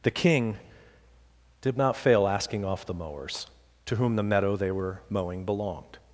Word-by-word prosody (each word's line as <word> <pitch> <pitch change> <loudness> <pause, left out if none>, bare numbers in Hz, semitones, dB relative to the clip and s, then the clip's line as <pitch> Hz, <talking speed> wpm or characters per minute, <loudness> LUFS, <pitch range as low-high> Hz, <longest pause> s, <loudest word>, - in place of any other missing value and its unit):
The - - +4
King 125 - +3 1.0
did 130 -1 -1
not 135 -1 +3
fail 135 -7 +6
asking 100 +1 -1
off 95 0 -4
the - - -6
mowers, 80 -4 -7 0.4
to - - -2
whom 120 -1 +2
the 105 - +1
meadow 100 -1 +3
they 95 -2 -1
were 95 0 -4
mowing 95 -2 -3
belonged. 100 -7 -5
100 Hz, 165 wpm, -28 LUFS, 95-110 Hz, 1.0 s, fail